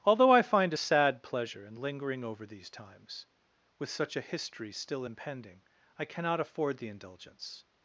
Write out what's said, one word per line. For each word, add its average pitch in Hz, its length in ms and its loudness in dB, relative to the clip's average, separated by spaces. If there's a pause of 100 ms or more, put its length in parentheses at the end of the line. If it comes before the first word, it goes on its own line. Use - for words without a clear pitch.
Although 233 260 8
I 247 100 10
find 190 320 2
a 151 40 -2
sad 143 480 4
pleasure 113 420 -6
in 110 160 -14
lingering 135 440 -6
over 110 200 -8
these 101 240 -18
times, 101 580 -18 (520)
with 143 100 -8
such - 280 -4
a 135 40 -2
history - 520 -10
still 131 320 -8
impending, 117 600 -12 (360)
I 156 80 -6
cannot 170 340 -2
afford 143 380 -2
the 120 100 -10
indulgence. - 760 -16 (200)